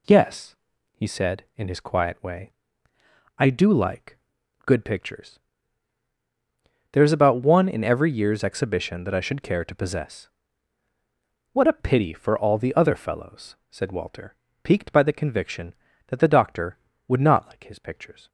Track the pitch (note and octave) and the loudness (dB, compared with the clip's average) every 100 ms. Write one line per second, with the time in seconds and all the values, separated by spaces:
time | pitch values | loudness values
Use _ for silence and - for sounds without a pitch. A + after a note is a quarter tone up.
0 | - G3+ - - - _ _ _ _ _ | 6 4 4 -6 -20 _ _ _ _ _
1 | G#2 - F#2 F#2 _ - G2 F2+ - F#2 | -8 -2 -4 -4 _ -10 -8 -8 -4 -2
2 | E2+ E2+ F#2 F2 F#2+ _ _ _ _ _ | -2 -6 -12 -12 -16 _ _ _ _ _
3 | _ _ _ - C#3 B2+ G3+ D#3+ F2+ F#2 | _ _ _ 0 0 4 2 4 0 -4
4 | - _ _ _ _ _ - B2 - G2 | -20 _ _ _ _ _ 0 0 2 -6
5 | - - - _ _ _ _ _ _ _ | -8 -16 -20 _ _ _ _ _ _ _
6 | _ _ _ _ _ _ _ _ _ C#3 | _ _ _ _ _ _ _ _ _ 4
7 | D3 D#3 C#3+ B2 C3+ F3 F#3+ A2 A2 B2 | 4 6 2 4 4 4 2 -2 0 2
8 | D#3+ A#2+ G#2 G#2+ G#2 - A2 F#2+ - F2 | 0 0 -2 0 -4 -4 -4 -4 -4 -8
9 | F2+ F#2+ - - - F2 E2+ - F#2 F2 | -4 -4 -4 -8 -4 -6 -6 -8 -6 -6
10 | D2+ - _ _ _ _ _ _ _ _ | -10 -16 _ _ _ _ _ _ _ _
11 | _ _ _ _ _ - D#4 D#4 - B2+ | _ _ _ _ _ 2 2 0 0 0
12 | F2+ - - G#2+ G#2 G#2+ B2+ - E3 - | 0 -6 -4 -2 0 0 0 2 0 0
13 | - D#2+ - - - _ _ - F#2 F#2 | -6 -10 -12 -20 -20 _ _ -10 -8 -6
14 | D#2+ - - _ _ _ - G#3 - D3 | -10 -14 -18 _ _ _ 0 0 2 2
15 | C#3+ - D3+ A2 F2 - F2 _ _ _ | 2 -2 -4 -4 -6 -12 -14 _ _ _
16 | _ B2+ D#3+ D3 G#2+ - E2+ - _ _ | _ 0 4 4 2 -6 -8 -10 _ _
17 | - B2+ D3 C3 - - - G2 - - | -4 0 4 2 0 -20 -20 -18 -16 -16
18 | - - _ | -18 -20 _